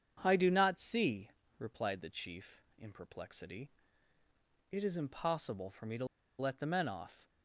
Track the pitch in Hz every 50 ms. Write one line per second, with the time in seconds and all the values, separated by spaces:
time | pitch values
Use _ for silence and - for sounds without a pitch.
0 | _ _ _ - - 185 190 185 185 180 180 190 196 190 180 - - - - 233
1 | 220 147 107 98 - - _ _ _ _ _ _ - 107 _ - 117 101 98 92
2 | 82 80 - - - 95 85 87 95 - - - _ _ _ - - 107 98 -
3 | 87 - - 90 87 90 - - - 92 92 101 139 - _ _ _ _ _ _
4 | _ _ _ _ _ _ _ _ _ _ _ _ _ _ - 202 208 202 170 170
5 | 147 135 - - - - - - - - 113 95 92 98 - - 117 110 113 117
6 | 127 127 _ _ _ _ _ - 135 135 131 _ 147 151 175 185 170 123 95 85
7 | 87 - - - - _ _ _